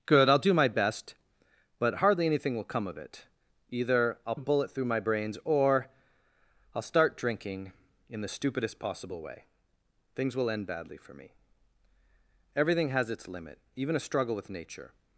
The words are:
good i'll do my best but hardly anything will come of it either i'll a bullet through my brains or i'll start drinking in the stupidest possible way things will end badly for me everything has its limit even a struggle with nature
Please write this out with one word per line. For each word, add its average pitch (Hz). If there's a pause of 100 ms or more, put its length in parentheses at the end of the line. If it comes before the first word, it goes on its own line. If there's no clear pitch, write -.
good 135
i'll 139
do 120
my 139
best 107 (640)
but 117
hardly 180
anything 147
will 107
come 107
of 82
it - (420)
either 120
i'll 113
a 139
bullet 143
through 131
my 117
brains 107
or 135 (880)
i'll 120
start 160
drinking 98 (380)
in 113
the 104
stupidest 117
possible 90
way 73 (720)
things 131
will 123
end 107
badly 82
for -
me 69 (1200)
everything 156
has 127
its -
limit 85 (160)
even 139
a 139
struggle 120
with 101
nature 80 (240)